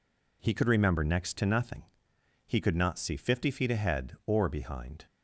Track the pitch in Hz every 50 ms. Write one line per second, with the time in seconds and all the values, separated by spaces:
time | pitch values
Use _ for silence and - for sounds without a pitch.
0 | _ _ _ _ _ _ _ _ - 117 107 - 113 117 117 107 104 95 87 80
1 | 76 78 85 90 - - - - 107 98 107 117 120 - - 76 - _ _ _
2 | _ _ _ _ _ _ _ _ _ _ - 110 - 104 82 85 90 90 78 -
3 | - - 78 71 - - 127 127 - 143 127 - 131 120 120 107 104 92 76 67
4 | 65 64 - - _ - 107 107 101 80 71 73 69 - 69 62 60 64 71 -
5 | - _ _ _